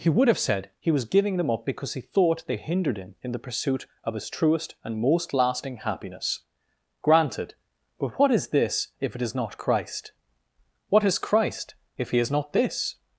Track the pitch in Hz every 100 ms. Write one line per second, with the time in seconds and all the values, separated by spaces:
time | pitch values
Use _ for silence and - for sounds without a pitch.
0 | 165 151 254 202 - 98 - _ 170 147
1 | 113 196 202 185 156 113 - 127 135 131
2 | - - 170 165 - 120 - 180 165 98
3 | 92 - 123 120 - - - 131 - _
4 | - 110 - - 156 160 - - 123 110
5 | 120 160 - 131 127 123 135 120 113 90
6 | 98 90 - - _ _ _ _ _ _
7 | - 160 147 - 90 - _ _ _ _
8 | 127 - 277 226 - 143 110 - - _
9 | 131 123 120 120 113 - - 110 95 -
10 | - _ _ _ _ _ _ _ _ 208
11 | 202 - - 220 160 - - _ _ -
12 | 127 123 117 143 143 208 254 - - -
13 | _